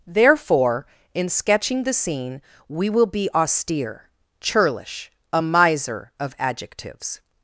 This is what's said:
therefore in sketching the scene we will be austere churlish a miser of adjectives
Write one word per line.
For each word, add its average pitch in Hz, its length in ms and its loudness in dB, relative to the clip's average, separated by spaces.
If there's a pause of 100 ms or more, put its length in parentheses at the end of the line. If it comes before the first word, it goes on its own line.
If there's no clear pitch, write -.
therefore 170 800 4 (280)
in 180 160 -2
sketching 214 540 0
the 254 100 -2
scene 131 480 -6 (260)
we 175 220 -4
will 226 160 4
be 202 280 -4
austere 156 760 -2 (300)
churlish 139 720 -2 (220)
a 165 80 2
miser 160 800 2
of 143 180 -6
adjectives - 840 -8 (220)